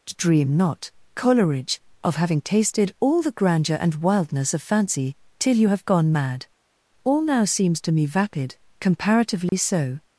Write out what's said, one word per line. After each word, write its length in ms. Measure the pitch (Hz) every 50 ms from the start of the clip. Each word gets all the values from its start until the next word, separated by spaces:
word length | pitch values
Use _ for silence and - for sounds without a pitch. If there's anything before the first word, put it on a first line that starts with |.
| _ - -
Dream 400 | - - 170 160 151 143 135 143
not, 340 | 165 190 165 - _ - - _ - - _ _
Coleridge, 680 | - - 254 254 240 202 160 143 131 131 - - - _ - - _ -
of 120 | 175 147
having 260 | 151 175 170 165 147
tasted 520 | - - 196 214 214 - - - 208 190 - _
all 220 | 240 269 311 349
the 100 | 311 311
grandeur 460 | - - 196 180 170 160 151 165 156 -
and 220 | - 175 156 151
wildness 520 | 160 185 202 202 165 - 147 135 135 - -
of 80 | 151
Fancy 540 | - - 214 214 208 185 - 143 131 131 143 _ - - _ _
till 160 | - 262 254
you 140 | 220 220
have 180 | 202 202 190 -
gone 240 | - 196 170 160 160
mad! 360 | 156 147 139 131 127 131 - _ _ _ _ _ _ _ _ _ _ _ _
All 180 | 262 277 302
now 220 | 320 311 277 240 214
seems 380 | 180 - - 196 175 165 -
to 100 | - 170
me 140 | 160 156 151
vapid, 500 | 143 147 190 202 208 - 151 131 127 - _ _ _ _ _
comparatively 760 | - 190 175 - - 190 220 233 233 - - 175 175 175 190
so!" 420 | 185 - - 202 170 143 127 127 147 _ _ _